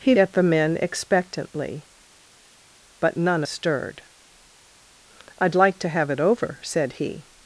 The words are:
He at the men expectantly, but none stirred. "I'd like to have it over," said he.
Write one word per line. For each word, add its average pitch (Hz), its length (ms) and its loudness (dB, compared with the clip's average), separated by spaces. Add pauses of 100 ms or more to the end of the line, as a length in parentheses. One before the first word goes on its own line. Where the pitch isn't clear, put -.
He 262 160 4
at 190 160 2
the 185 80 2
men 160 400 2
expectantly, 165 1040 -4 (1160)
but 165 160 0
none 170 280 0
stirred. - 560 -6 (1400)
"I'd 180 180 0
like 190 260 4
to 170 100 -4
have 151 180 -2
it 143 120 -2
over," 185 420 0
said 139 300 -4
he. - 340 -8 (180)